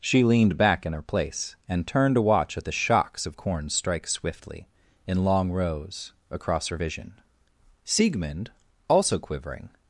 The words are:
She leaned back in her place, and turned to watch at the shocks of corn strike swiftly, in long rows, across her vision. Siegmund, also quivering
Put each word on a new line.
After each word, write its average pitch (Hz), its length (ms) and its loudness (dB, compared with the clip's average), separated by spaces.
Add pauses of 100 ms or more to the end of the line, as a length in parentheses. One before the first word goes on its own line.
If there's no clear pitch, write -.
She 131 200 4
leaned 113 340 6
back 101 260 2
in 82 100 -4
her 76 100 -8
place, - 520 -6 (140)
and 90 160 -2
turned 135 300 2
to 120 80 4
watch 104 340 2
at - 60 -10
the 80 80 -8
shocks - 560 0
of 82 120 -12
corn 78 340 -4
strike - 360 -2
swiftly, - 640 -8 (400)
in 92 160 0
long 95 280 2
rows, 85 640 -4 (160)
across - 380 -2
her 85 100 -6
vision. - 380 -6 (720)
Siegmund, 98 640 0 (380)
also 160 280 4
quivering 73 520 -8 (200)